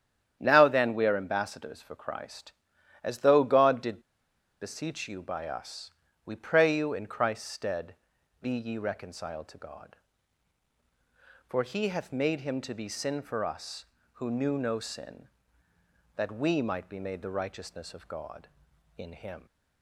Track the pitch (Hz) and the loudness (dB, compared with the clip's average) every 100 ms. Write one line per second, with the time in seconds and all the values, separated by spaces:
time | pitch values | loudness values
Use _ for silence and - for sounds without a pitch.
0 | _ _ _ _ 120 147 147 127 120 110 | _ _ _ _ 8 10 10 8 2 4
1 | 110 101 95 98 104 - - - - - | 2 2 0 -2 -2 -8 -14 -14 -16 -12
2 | - - - - - _ _ _ _ - | -8 -8 -10 -16 -20 _ _ _ _ -8
3 | 110 117 139 147 127 131 135 123 120 101 | -8 4 8 8 8 8 6 4 -4 -8
4 | _ _ _ _ _ _ 101 - 156 - | _ _ _ _ _ _ -14 -8 -8 -8
5 | - 95 90 87 80 62 - - - _ | -8 -10 -8 -6 -6 -8 -8 -14 -14 _
6 | _ _ - 110 - 160 160 151 151 101 | _ _ -12 -12 4 6 8 4 -2 -4
7 | 87 - 117 110 - - 104 87 85 - | -8 0 0 0 -10 -6 -4 -4 -6 -18
8 | _ _ _ _ 127 123 113 113 104 98 | _ _ _ _ -4 -4 -4 -4 -4 -6
9 | 90 87 85 80 78 98 80 71 - - | -12 -10 -10 -10 -12 -16 -16 -16 -18 -20
10 | _ _ _ _ _ _ _ _ _ _ | _ _ _ _ _ _ _ _ _ _
11 | _ _ - - _ 127 123 208 208 180 | _ _ -20 -20 _ -2 0 -2 0 -2
12 | - 131 147 156 139 131 123 110 107 - | -6 0 0 0 -4 -6 -6 -8 -8 -6
13 | 139 143 139 117 92 80 - - - _ | -4 -6 -6 -4 -4 -6 -12 -16 -18 _
14 | _ - 123 120 139 143 123 113 - - | _ -8 -4 -2 -2 0 -2 -4 -6 -12
15 | - - - _ _ _ _ _ _ _ | -14 -16 -20 _ _ _ _ _ _ _
16 | _ - 107 110 151 165 113 90 90 98 | _ -6 -4 -2 0 0 0 -4 -6 -10
17 | 95 92 95 95 98 - 90 90 85 87 | -8 -8 -6 -4 -6 -8 -14 -14 -14 -16
18 | - 82 76 - - _ _ _ _ - | -12 -12 -10 -16 -20 _ _ _ _ -16
19 | 87 80 104 82 67 _ _ _ | -16 -12 -12 -14 -16 _ _ _